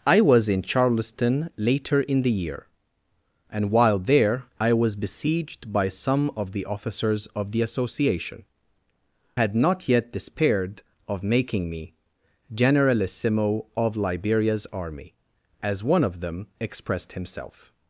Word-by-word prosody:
I 195 Hz, -, +7 dB
was 120 Hz, -, +6 dB
in 95 Hz, -2 st, +1 dB
Charleston 125 Hz, -, +1 dB
later 135 Hz, +6 st, +1 dB
in 135 Hz, -1 st, 0 dB
the 125 Hz, -, +2 dB
year, 95 Hz, -7 st, -5 dB, 0.8 s
and 105 Hz, -1 st, -2 dB
while 115 Hz, -3 st, +5 dB
there 125 Hz, +3 st, +3 dB
I 115 Hz, +2 st, +3 dB
was 115 Hz, -2 st, +2 dB
besieged 145 Hz, -, -3 dB
by 100 Hz, -2 st, +2 dB
some 135 Hz, +9 st, 0 dB
of 100 Hz, -3 st, -5 dB
the 100 Hz, -2 st, -4 dB
officers 105 Hz, +1 st, -2 dB
of 100 Hz, -1 st, -4 dB
the 115 Hz, +1 st, 0 dB
association, 125 Hz, -, -1 dB, 0.9 s
had 115 Hz, -4 st, +1 dB
not 180 Hz, +10 st, +1 dB
yet 120 Hz, -2 st, +3 dB
despaired 100 Hz, -, -1 dB, 0.2 s
of 100 Hz, -3 st, -5 dB
making 110 Hz, -5 st, 0 dB
me 80 Hz, -1 st, -10 dB, 0.6 s
"Generalissimo 110 Hz, -4 st, +2 dB
of 115 Hz, -1 st, 0 dB
Liberia's 105 Hz, +3 st, 0 dB
Army," 80 Hz, -8 st, -9 dB, 0.5 s
as 100 Hz, 0 st, -3 dB
one 165 Hz, +6 st, +4 dB
of 90 Hz, -9 st, -2 dB
them 90 Hz, +3 st, -7 dB
expressed -, -, -4 dB
himself. 90 Hz, 0 st, -9 dB
110 Hz, 130 wpm, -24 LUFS, 100-125 Hz, 0.9 s, I